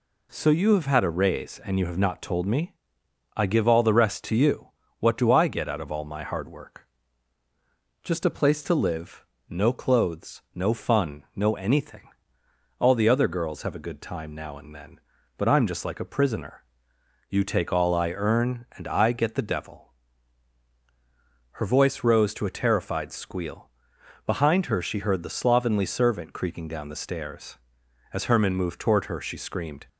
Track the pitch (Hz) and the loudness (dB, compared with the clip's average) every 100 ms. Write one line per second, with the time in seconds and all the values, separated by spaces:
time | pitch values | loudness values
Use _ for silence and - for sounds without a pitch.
0 | _ _ _ - 151 160 208 202 135 135 | _ _ _ 0 2 4 4 2 4 2
1 | 92 82 98 71 73 - - 95 87 87 | 2 2 2 0 -6 -12 -2 0 0 0
2 | 98 87 - 87 92 127 175 _ _ _ | 0 -2 -4 -2 0 -2 -4 _ _ _
3 | _ _ _ - 101 110 107 117 110 107 | _ _ _ -4 0 2 4 4 6 4
4 | 110 - - 113 143 - - _ _ _ | 4 0 -2 2 2 0 -8 _ _ _
5 | 113 113 117 135 170 92 78 73 76 76 | 0 2 4 4 4 -2 -4 -6 -6 -6
6 | 76 76 76 82 71 78 76 - _ _ | -6 -8 -6 -6 -6 -14 -18 -20 _ _
7 | _ _ _ _ _ _ _ _ _ _ | _ _ _ _ _ _ _ _ _ _
8 | - 165 - - 147 151 - 165 95 82 | -4 -2 -2 2 2 2 0 2 2 -2
9 | 85 - _ _ _ 90 107 127 - 127 | -8 -18 _ _ _ 0 0 0 2 2
10 | 92 82 - - _ 90 95 110 - 113 | 2 -2 -14 -20 _ -2 -2 0 2 2
11 | 85 73 _ - 107 92 98 143 - - | 2 -8 _ -2 0 0 0 0 -2 -20
12 | - _ _ _ _ _ _ _ 127 123 | -20 _ _ _ _ _ _ _ 2 6
13 | 110 135 110 87 80 76 95 85 80 73 | 4 4 2 0 -4 -4 -8 -6 -10 -10
14 | - 87 78 76 76 71 76 76 76 76 | -10 -8 -8 -8 -10 -10 -14 -16 -18 -20
15 | _ _ _ - 101 143 107 87 87 - | _ _ _ -2 2 4 2 -2 -6 -6
16 | 92 - 139 101 73 - _ _ _ _ | -6 0 0 0 -8 -16 _ _ _ _
17 | _ _ _ 98 98 92 85 90 87 87 | _ _ _ -2 0 0 0 2 2 2
18 | 85 92 104 117 120 123 120 - 80 82 | -2 -2 0 2 0 -4 -12 -12 -4 2
19 | 113 117 110 - 104 78 - - _ _ | 2 2 -2 -2 -2 -4 -6 -20 _ _
20 | _ _ _ _ _ _ _ _ _ _ | _ _ _ _ _ _ _ _ _ _
21 | _ _ _ _ _ - 101 127 135 - | _ _ _ _ _ -6 0 4 4 2
22 | 120 113 104 - 98 - 123 107 - 80 | 4 4 4 0 -6 -2 0 0 0 -6
23 | 78 - - 92 80 - - _ _ _ | -6 -12 -8 -6 -6 -10 -18 _ _ _
24 | - - - 104 147 185 - 104 - 104 | -20 -8 -4 2 2 2 0 -2 -2 -4
25 | 101 95 80 - 123 120 120 104 95 - | -2 -2 -4 -2 2 2 2 0 -2 0
26 | 123 101 80 - 92 85 80 78 73 76 | 0 0 -8 -4 -4 -4 -8 -8 -8 -10
27 | - 85 76 71 - - _ _ _ _ | -8 -6 -6 -10 -16 -20 _ _ _ _
28 | _ 98 - 117 101 92 90 - - 104 | _ -6 2 2 4 2 -2 -2 2 2
29 | - 82 - 82 - 92 82 71 - | 0 -8 -8 -10 -8 -8 -8 -10 -16